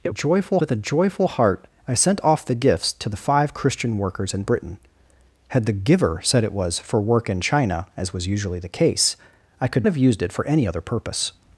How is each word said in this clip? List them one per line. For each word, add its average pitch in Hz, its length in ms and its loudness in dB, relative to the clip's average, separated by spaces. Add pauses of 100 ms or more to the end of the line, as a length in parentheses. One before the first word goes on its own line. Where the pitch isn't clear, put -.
It 170 100 -2
joyful 180 520 0
with 156 100 0
a 123 60 2
joyful 175 520 0
heart 104 380 2 (220)
I 123 80 -2
sent 196 280 2
off 156 220 2
the 123 100 0
gifts 117 380 2
to - 160 -8
the 104 60 -4
five 143 360 2
Christian 120 460 -2
workers 95 360 -4
in 98 100 -4
Britain. - 340 -2 (720)
Had 117 180 0
the 110 60 0
giver 104 500 2
said 117 220 2
it - 80 -4
was 90 260 -2
"for - 220 -2
work 113 280 2
in 92 120 -2
China," 98 480 0 (100)
as 92 160 -6
was 90 140 -6
usually 98 320 -4
the 90 80 -12
case, - 480 0 (440)
I 127 60 0
could 113 220 0
have 151 120 2
used 127 260 4
it 87 100 -6
for - 140 -4
any 143 200 2
other 82 140 -4
purpose. - 520 -6 (240)